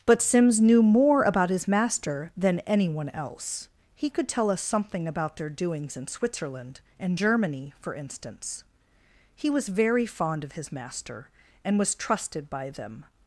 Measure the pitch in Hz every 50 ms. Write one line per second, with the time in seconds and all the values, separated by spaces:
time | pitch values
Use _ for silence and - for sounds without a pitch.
0 | _ - 233 233 - - - 240 247 247 226 214 220 220 233 233 226 214 214 240
1 | 277 294 285 269 - - 175 196 180 175 190 180 - 196 196 208 226 240 - -
2 | - 156 143 139 151 165 _ 185 185 190 180 170 - - 214 208 196 170 151 151
3 | 151 - - - 147 120 - - - - - - - _ _ _ _ _ _ _
4 | - 294 - - 277 - - 247 220 208 190 175 - - - 214 208 - - 180
5 | 165 160 147 175 160 151 - - 156 151 147 - 180 175 165 147 147 143 - 135
6 | 127 - - - - 233 - - 165 143 131 127 123 127 131 - _ _ _ -
7 | - 180 180 165 196 214 233 233 214 165 143 131 135 147 _ _ - 180 98 139
8 | 143 131 - - - 123 101 - - - - - _ _ _ _ _ _ _ _
9 | _ _ _ _ _ _ _ _ - 302 285 285 - 208 180 196 220 226 233 247
10 | 240 214 - - 175 160 160 151 143 135 - 170 143 - - 135 120 127 - -
11 | - - 117 107 131 _ _ _ _ _ _ _ _ 190 202 208 202 - - -
12 | - - 220 190 - - - 160 147 - - 135 135 139 147 - 113 107 110 131
13 | 147 _ _ _ _